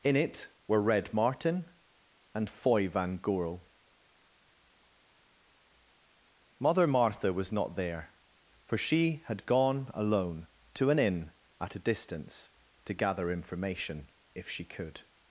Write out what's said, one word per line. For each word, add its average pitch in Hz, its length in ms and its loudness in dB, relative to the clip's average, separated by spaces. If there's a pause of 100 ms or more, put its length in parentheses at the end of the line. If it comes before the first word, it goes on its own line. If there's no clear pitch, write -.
In 139 120 4
it - 340 0 (180)
were 107 140 6
Red 104 320 2
Martin 135 560 0 (640)
and 107 160 -2
Foy 104 400 2
van 90 300 -2
Goorl. 90 440 -2 (3000)
Mother 170 280 4
Martha 117 460 2
was 92 180 -2
not 101 240 -2
there 85 380 -6 (580)
for 113 60 0
she 160 480 0
had 101 200 -6
gone 131 480 2
alone 92 540 0 (260)
to 135 160 2
an 151 80 4
inn 92 340 0 (280)
at - 160 -6
a 98 40 -8
distance, - 720 -4 (340)
to 104 80 -6
gather 95 360 -2
information 87 800 -6 (240)
if - 160 -12
she - 140 -6
could. 82 380 -12 (300)